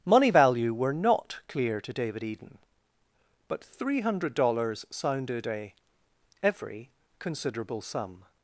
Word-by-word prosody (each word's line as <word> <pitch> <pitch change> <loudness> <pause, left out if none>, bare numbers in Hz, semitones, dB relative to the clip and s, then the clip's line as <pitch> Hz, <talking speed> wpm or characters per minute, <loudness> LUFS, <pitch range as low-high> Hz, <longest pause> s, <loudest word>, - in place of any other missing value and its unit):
Money 245 +6 +8
value 120 - +6
were 130 +4 0
not 225 +9 +2
clear 115 - -2
to - - -9
David 115 -3 -4
Eden, 110 0 -9 0.9
but - - -5
three 275 -1 -3
hundred 195 - -1
dollars 115 -3 +1
sounded 130 -5 -3
a 105 -4 -6 0.7
every 170 - -2 0.3
considerable 130 - -5
sum. 95 -2 -7
125 Hz, 120 wpm, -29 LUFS, 110-170 Hz, 0.9 s, Money